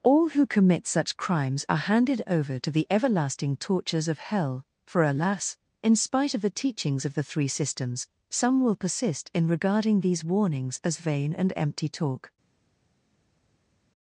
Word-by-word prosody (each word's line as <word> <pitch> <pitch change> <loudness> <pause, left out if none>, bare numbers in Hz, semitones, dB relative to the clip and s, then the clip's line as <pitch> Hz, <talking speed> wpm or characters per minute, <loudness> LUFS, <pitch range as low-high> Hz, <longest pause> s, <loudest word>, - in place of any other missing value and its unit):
All 300 +7 +6
who 285 -2 +3
commit 185 -5 +4
such 160 -3 0
crimes 140 -6 -1
are 155 - +1
handed 235 +4 +3
over 150 -7 -1
to 145 +6 -4
the 155 +1 +1
everlasting 160 - +1
tortures 170 -2 -1
of 160 -2 -1
hell; 140 -11 -3 0.2
for 170 - +2
alas! 165 +7 0 0.2
in 225 0 +6
spite 265 +5 +1
of 255 - -2
the 205 -3 -1
teachings 155 - -2
of 145 - -3
the 150 - -2
Three 140 +1 -2
Systems 130 -3 -3 0.2
some 260 +2 +2
will 230 -5 +3
persist 180 - -3
in 165 -2 +2
regarding 200 +5 +2
these 180 -3 0
warnings 160 -8 -1
as 170 -4 -1
vain 155 -2 -2
and 185 0 0
empty 155 0 -2
talk. 135 -6 -5
170 Hz, 160 wpm, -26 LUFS, 145-210 Hz, 0.2 s, All